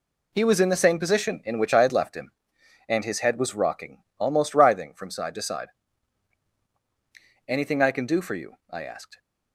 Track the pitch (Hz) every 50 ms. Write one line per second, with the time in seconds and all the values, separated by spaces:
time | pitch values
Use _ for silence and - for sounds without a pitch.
0 | _ _ _ _ _ _ _ 202 220 226 220 175 185 185 185 180 - 170 170 165
1 | 170 165 202 214 - 220 185 - _ 110 117 110 110 - 131 117 123 131 127 104
2 | 78 - - 82 69 - _ _ _ _ _ _ _ _ _ _ _ - 113 110
3 | 110 113 104 - - 120 120 117 127 - 95 104 98 82 - - - 71 67 _
4 | _ _ _ _ 104 131 147 151 147 - - 147 143 127 107 92 82 73 - -
5 | 98 90 - - 87 82 85 107 - - 90 67 58 - _ _ _ _ _ _
6 | _ _ _ _ _ _ _ _ _ _ _ _ _ _ _ _ _ _ _ _
7 | _ _ _ - _ _ _ _ _ - 123 139 143 - 151 139 139 135 131 143
8 | 127 120 160 185 180 - 107 87 67 50 - _ _ _ 85 85 73 64 57 -
9 | - _ - _ _ _ _ _ _ _